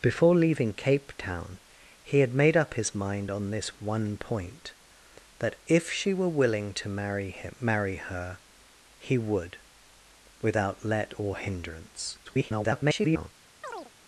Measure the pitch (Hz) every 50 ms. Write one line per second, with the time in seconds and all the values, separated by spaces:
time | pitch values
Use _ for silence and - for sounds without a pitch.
0 | - 120 - - 170 170 180 175 165 165 156 - 127 110 101 - - 131 139 143
1 | - - - - - 101 90 85 85 90 92 - - - - - - - - -
2 | - - - 143 135 120 123 135 143 160 160 165 147 - - 120 107 - - 104
3 | 98 98 101 101 101 98 98 101 101 98 107 107 - - - - 104 104 107 110
4 | 107 104 104 101 - - 120 104 90 87 - - - - - - - - - -
5 | - - - - - - - - 120 110 - - - - 160 170 - - - -
6 | - 202 190 185 185 180 160 147 131 117 110 104 104 101 95 - - 104 98 101
7 | 101 101 101 101 98 95 92 - - 95 - - 123 113 110 104 101 98 95 87
8 | - - 95 90 90 90 90 - - - - - - - - - - - - -
9 | - - 135 123 113 107 107 95 85 90 - - - - - - - - - -
10 | - - - - - - - - - 110 104 107 101 98 95 - - 107 110 107
11 | 104 - - - 104 101 98 - - 104 95 87 85 87 80 80 87 - - -
12 | - - - - - - - 135 - - 110 107 107 110 120 - 135 147 - -
13 | 214 160 160 - 80 - - - - - - - - 539 466 381 285 240 - -
14 | -